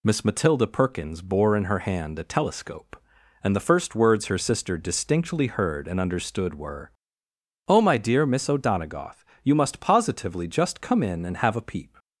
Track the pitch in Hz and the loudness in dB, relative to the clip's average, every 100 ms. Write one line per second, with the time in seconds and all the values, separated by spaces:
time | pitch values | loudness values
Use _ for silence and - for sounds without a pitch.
0 | 110 107 107 - 160 143 110 - 131 - | 0 0 0 2 2 4 0 2 0 -2
1 | 76 82 92 92 107 104 92 98 - 90 | -10 -10 -2 2 2 2 0 -2 -2 -4
2 | 76 78 - 151 131 - - 78 _ - | -6 -8 -4 -4 -4 -8 -12 -14 _ -20
3 | _ _ _ _ 98 98 - 175 - 107 | _ _ _ _ -2 0 2 2 2 2
4 | 113 107 - 95 - 117 - 85 87 - | 4 4 0 -4 0 -2 -2 -4 -4 -6
5 | - 156 165 165 127 - 90 73 69 92 | 0 -2 0 -2 -2 0 -2 -2 -4 -2
6 | 92 90 - - 90 76 76 71 73 _ | -2 -2 -4 -4 -4 -4 -10 -12 -14 _
7 | _ _ _ _ _ _ - 202 208 127 | _ _ _ _ _ _ 4 6 6 2
8 | 107 127 151 131 - 143 127 95 78 76 | 2 2 2 0 0 0 0 0 -2 -10
9 | 71 - _ _ 131 151 139 - - 220 | -12 -18 _ _ 2 4 2 0 4 4
10 | 220 - 92 87 85 - 170 - - 247 | 4 -4 -6 -4 -2 0 -2 -4 0 2
11 | 110 85 87 90 120 110 - 87 - _ | 2 -2 -4 0 0 0 -6 -10 -10 _
12 | _ _ | _ _